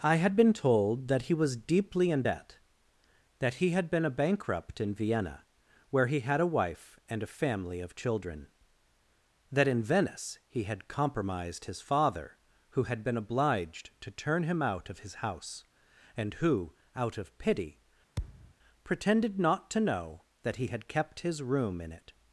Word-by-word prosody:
I 155 +1 +7
had 195 +4 +4
been 230 0 +9
told 120 - +3
that 130 -3 +3
he 170 +7 +2
was 155 -5 +2
deeply 180 - +2
in 145 -5 +2
debt, 120 - -3 0.8
that 125 -1 +1
he 180 +3 +2
had 180 -2 +1
been 165 -2 +3
a 155 - +2
bankrupt 145 +3 -1
in 105 -2 -2
Vienna, 105 -8 -1 0.5
where 130 -2 +5
he 145 +2 +1
had 140 +4 +1
a 170 - +5
wife 90 - -2
and 115 -1 -4
a 110 - -8
family 95 - -2
of 90 -1 -11
children, 90 - -4 1.0
that 140 +1 +5
in 120 -4 +3
Venice - - +1
he 115 - -3
had 105 -1 -7
compromised 95 -12 -3
his - - -9
father - - +1 0.3
who 130 - +1
had 120 -1 -4
been 120 0 0
obliged 115 - 0
to - - -12
turn 155 - 0
him 165 -2 0
out 95 -10 -2
of - - -12
his - - -13
house, - - -7 0.5
and 105 -2 -4
who, 95 - +1 0.2
out 120 -3 -2
of 105 - -10
pity, 95 - -1 1.0
pretended 210 0 +2
not 170 +2 +2
to 220 - +2
know 85 - -1 0.2
that - - -2
he 125 -1 -2
had 115 -1 -7
kept 155 +2 -2
his 170 -4 -3
room 125 -9 0
in 85 -1 -10
it. 80 - -18
125 Hz, 170 wpm, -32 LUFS, 105-160 Hz, 1.0 s, been